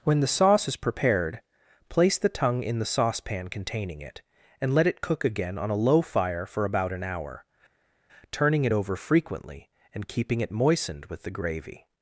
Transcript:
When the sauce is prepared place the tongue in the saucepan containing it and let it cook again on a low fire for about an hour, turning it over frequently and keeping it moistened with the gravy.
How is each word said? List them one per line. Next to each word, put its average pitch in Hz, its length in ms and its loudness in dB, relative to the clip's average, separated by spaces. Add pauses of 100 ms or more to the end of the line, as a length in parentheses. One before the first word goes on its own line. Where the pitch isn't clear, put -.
When 151 160 4
the 139 80 4
sauce 196 400 4
is - 100 -6
prepared 107 640 0 (460)
place 180 300 4
the 202 120 0
tongue 123 340 0
in 117 160 -2
the 110 60 0
saucepan 95 640 -2
containing 92 520 -6
it 69 220 -16 (360)
and 131 140 0
let 160 140 4
it - 140 -2
cook - 240 -2
again 98 320 -2
on 92 120 -4
a 107 60 0
low 123 260 4
fire 90 440 -2
for - 180 -4
about 98 300 0
an 90 100 -6
hour, 85 420 -8 (880)
turning 147 320 2
it 113 100 2
over 98 240 0
frequently 80 720 -2 (260)
and 104 140 -8
keeping 117 320 -2
it 101 100 -4
moistened 110 560 0
with - 160 -10
the 90 80 -8
gravy. 85 560 -6 (140)